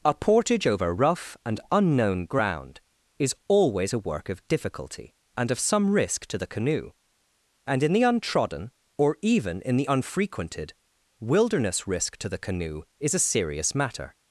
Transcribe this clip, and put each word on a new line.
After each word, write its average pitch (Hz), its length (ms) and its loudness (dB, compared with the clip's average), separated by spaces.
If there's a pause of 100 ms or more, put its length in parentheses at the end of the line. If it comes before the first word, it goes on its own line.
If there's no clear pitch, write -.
A 147 120 4
portage 220 500 2
over 92 300 2
rough 143 420 0 (100)
and 110 140 -2 (140)
unknown 123 520 4
ground 85 540 -4 (380)
is 135 180 -2 (140)
always 117 420 2
a 120 80 -2
work 78 300 -6
of 92 180 -8
difficulty - 680 -6 (220)
and 120 160 -2
of 120 80 -2
some 208 300 2
risk 185 360 0
to - 120 -6
the - 80 -4
canoe; 117 460 -4 (760)
and 135 160 0
in 151 100 2
the 226 120 4
untrodden, 131 680 0 (260)
or 147 260 2
even 123 400 0
in 127 140 0
the 131 120 0
unfrequented, 131 880 -4 (440)
wilderness 156 680 2
risk 90 320 -4
to 107 100 -6
the 92 80 -4
canoe 80 460 -6 (160)
is 147 160 -2
a 180 40 0
serious 78 560 -2
matter. 123 420 -6 (140)